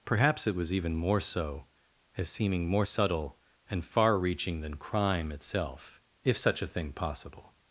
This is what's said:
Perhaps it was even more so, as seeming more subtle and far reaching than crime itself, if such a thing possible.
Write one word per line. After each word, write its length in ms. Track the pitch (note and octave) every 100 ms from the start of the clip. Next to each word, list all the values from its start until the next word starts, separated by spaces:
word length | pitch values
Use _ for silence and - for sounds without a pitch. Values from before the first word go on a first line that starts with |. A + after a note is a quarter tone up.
Perhaps 420 | - A2 C#3 - A2
it 80 |
was 180 | F2+ E2
even 220 | F#2 E2+
more 240 | D#2+ E2+ G2+
so, 460 | - F2+ D#2 C#2 - _ _ _ _ -
as 120 | F2+
seeming 400 | - G#2 F#2 E2+
more 180 | G2
subtle 540 | G2+ - G2+ E2+ D2 - _ _ -
and 140 | G2
far 340 | D#2 - A2+ G2+
reaching 440 | F2+ F2 - E2
than 140 | D#2
crime 560 | D2+ - G#2+ G2+ F2+ D#2
itself, 720 | D2 - G2+ D2 B1+ - - _ _
if 140 | C3 A#2
such 240 | B2 -
a 60 | F2+
thing 260 | F2+ D2+
possible. 600 | - D#2+ D2+ - - - _ _